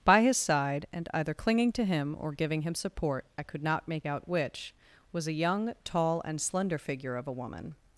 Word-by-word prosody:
By 200 +4 +10
his 255 0 +6
side, 145 - +2
and 170 -1 -7
either 155 -1 0
clinging 230 +4 +4
to 240 -1 +1
him 155 -5 0
or 155 - -4
giving 155 +1 -1
him 165 +1 -2
support, 160 -7 -2
I 150 - -5
could 155 +1 -10
not 155 0 0
make 155 -2 -4
out 145 +2 -4
which, 165 -8 -2 0.4
was 170 -2 -3
a 160 - -1
young, 185 +9 +1
tall, 165 -1 +1
and 155 -1 -5
slender 185 -1 +1
figure 130 -3 -5
of 125 +3 -7
a 135 - -4
woman. 85 -11 -9
160 Hz, 210 wpm, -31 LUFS, 145-175 Hz, 0.4 s, By